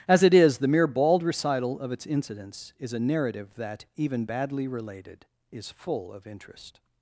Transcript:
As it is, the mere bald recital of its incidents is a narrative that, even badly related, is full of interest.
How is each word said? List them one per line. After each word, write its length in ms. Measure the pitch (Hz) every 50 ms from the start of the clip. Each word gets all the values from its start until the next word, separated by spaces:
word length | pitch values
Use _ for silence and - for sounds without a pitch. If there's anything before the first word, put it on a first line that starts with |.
| _
As 160 | - 185 175
it 100 | 190 185
is, 260 | 180 185 165 151 127 -
the 100 | 135 135
mere 180 | 151 160 165
bald 360 | 147 117 127 139 156 180 180
recital 560 | 170 170 160 - - 147 139 131 123 123 135 -
of 140 | 135 123
its 140 | 123 - -
incidents 640 | - 156 143 139 - 107 104 98 101 - - - - _ _
is 160 | 139 117 117
a 60 | 113
narrative 500 | 117 127 156 160 143 120 104 104 101 98 _
that, 280 | - 113 104 107 - - _ _
even 280 | - 151 143 135 117
badly 460 | 113 107 113 127 139 139 139 139 135
related, 580 | 131 127 120 113 107 98 95 92 90 87 _ - _ _ _ _ _
is 220 | - 113 104 -
full 400 | - _ - 180 156 113 90 95
of 160 | 101 101 95
interest. 520 | 107 104 98 - - - - - - _ _ _ _ _ _